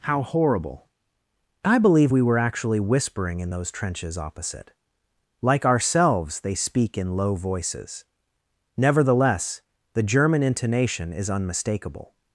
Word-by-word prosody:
How 145 Hz, -2 st, -1 dB
horrible! 135 Hz, -, -1 dB, 0.8 s
I 220 Hz, +6 st, +5 dB
believe 160 Hz, -, +6 dB
we 130 Hz, -1 st, +4 dB
were 120 Hz, -1 st, +3 dB
actually 115 Hz, -1 st, -1 dB
whispering 100 Hz, -6 st, -1 dB
in 90 Hz, 0 st, -7 dB
those 90 Hz, 0 st, -6 dB
trenches 90 Hz, -3 st, -7 dB
opposite. 85 Hz, +1 st, -9 dB, 0.7 s
Like 130 Hz, +3 st, +2 dB
ourselves 125 Hz, -, +2 dB
they 95 Hz, -, -5 dB
speak 110 Hz, +3 st, -1 dB
in 90 Hz, -1 st, -4 dB
low 100 Hz, +1 st, -1 dB
voices; 95 Hz, -1 st, -6 dB, 0.7 s
nevertheless 130 Hz, -, +2 dB, 0.3 s
the 115 Hz, -, 0 dB
German 140 Hz, +7 st, +3 dB
intonation 120 Hz, -8 st, -1 dB
is 100 Hz, +1 st, -5 dB
unmistakable. 95 Hz, +2 st, -5 dB
115 Hz, 120 wpm, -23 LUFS, 95-135 Hz, 0.8 s, believe